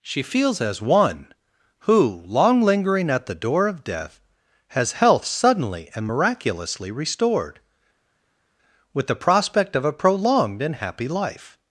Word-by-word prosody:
She - - -5
feels 260 -5 0
as 105 -3 -3
one, 175 - +2 0.5
who, 120 - +3
long 220 - +4
lingering 195 -4 +2
at 130 -2 -1
the 100 - -8
door 145 - 0
of 180 -10 -7
death, - - -8 0.5
has 125 -3 -1
health 235 0 +4
suddenly 120 - 0
and 110 -1 -6
miraculously 100 - -2
restored, 155 - -2 1.3
with - - -3
the - - 0
prospect 205 -1 +2
of 135 - 0
a 150 - +1
prolonged 190 - +1
and 155 0 -3
happy 120 +1 -7
life. 195 +4 -6
165 Hz, 140 wpm, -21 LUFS, -, 1.3 s, long